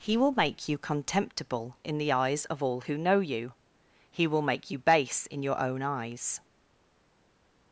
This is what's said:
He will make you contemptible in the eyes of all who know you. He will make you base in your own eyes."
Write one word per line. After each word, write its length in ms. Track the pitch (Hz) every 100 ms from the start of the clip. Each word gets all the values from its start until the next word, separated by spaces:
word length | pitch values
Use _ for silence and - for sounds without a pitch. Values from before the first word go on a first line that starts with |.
He 140 | - 226
will 140 | 277
make 360 | 247 156 - -
you 120 | 147
contemptible 960 | - 151 - 196 - - 151 120 117 -
in 160 | - 151
the 120 | 147
eyes 340 | 127 131 143
of 180 | - 147
all 180 | 139 123
who 160 | 135 147
know 220 | 170 202
you. 340 | 170 117 123 - _ _ _ _ _
He 160 | -
will 160 | 165 151
make 300 | 143 127 -
you 80 | 139
base 480 | 160 165 127 -
in 180 | - 143
your 180 | 139 -
own 220 | 131 131
eyes." 580 | 139 135 117 120 - - _ _ _ _ _ _ _ _ _ _ _ _ _